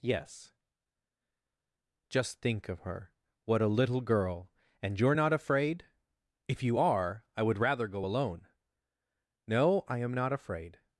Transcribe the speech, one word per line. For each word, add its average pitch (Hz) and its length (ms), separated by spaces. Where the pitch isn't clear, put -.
"Yes." - 500
"Just - 320
think 113 260
of 90 120
her! 92 340
What 110 160
a 110 60
little 123 340
girl! 95 500
And 98 180
you're 131 160
not 156 200
afraid? 147 520
If - 160
you 117 140
are, 107 480
I 113 60
would 110 160
rather 120 300
go 98 180
alone!" 98 420
"No, 151 400
I 123 120
am 120 140
not 127 180
afraid." 87 480